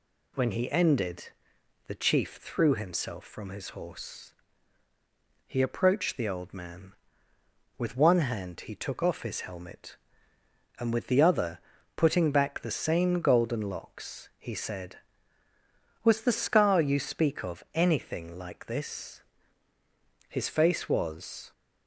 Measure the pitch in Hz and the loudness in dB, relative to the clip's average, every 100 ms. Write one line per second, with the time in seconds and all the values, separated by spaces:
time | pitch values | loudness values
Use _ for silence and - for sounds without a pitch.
0 | _ _ _ - 123 95 120 160 175 135 | _ _ _ -2 -2 0 -2 2 4 4
1 | 90 87 - _ _ _ _ _ - 98 | 0 -6 -14 _ _ _ _ _ -12 -4
2 | - 147 95 - - - 160 113 98 90 | 0 0 0 -10 -8 2 4 4 -2 -6
3 | - 87 - - 98 98 - 101 85 90 | -8 -10 -12 -10 -8 -8 -10 -10 -10 -12
4 | - - - _ _ _ _ _ _ _ | -14 -16 -20 _ _ _ _ _ _ _
5 | _ _ _ _ _ 131 131 - 185 202 | _ _ _ _ _ 0 0 4 2 2
6 | - - 110 92 90 95 87 87 95 _ | -4 -4 -4 -4 -6 -10 -10 -12 -16 _
7 | _ _ _ _ _ _ _ - 120 120 | _ _ _ _ _ _ _ -6 -6 4
8 | 160 180 131 110 90 87 - 107 - 127 | 4 6 2 -2 -6 -10 -10 -8 -6 -2
9 | 175 - 107 - - 87 87 - - - | -2 -2 -8 -8 -10 -10 -12 -16 -20 -20
10 | _ _ _ _ _ _ _ - 120 117 | _ _ _ _ _ _ _ -6 -2 -2
11 | - 127 165 135 87 85 _ _ _ - | 2 6 6 4 -2 -6 _ _ _ 2
12 | 160 180 160 139 139 - 120 - - 165 | 4 4 4 2 0 -4 -8 -4 0 2
13 | 180 180 156 123 117 117 104 90 - - | 2 2 4 4 4 -2 -2 -6 -10 -16
14 | - - - _ - 107 - 98 92 - | -14 -14 -18 _ -10 -8 -6 -8 -8 -14
15 | _ _ _ _ _ _ _ _ _ _ | _ _ _ _ _ _ _ _ _ _
16 | 226 214 - - - 214 208 185 143 139 | 2 4 0 -2 2 4 6 4 4 0
17 | - - 151 - 92 87 - 160 180 147 | -2 0 0 0 -8 -8 -6 0 2 2
18 | - 92 82 87 90 - - 123 - - | 0 -8 -8 -10 -10 -12 -6 -6 -6 -12
19 | - - _ _ _ _ _ _ _ _ | -16 -20 _ _ _ _ _ _ _ _
20 | _ _ _ 131 - - 165 175 - 123 | _ _ _ -6 -4 2 2 2 -2 0
21 | 82 80 - - - _ _ _ | 0 -6 -12 -14 -18 _ _ _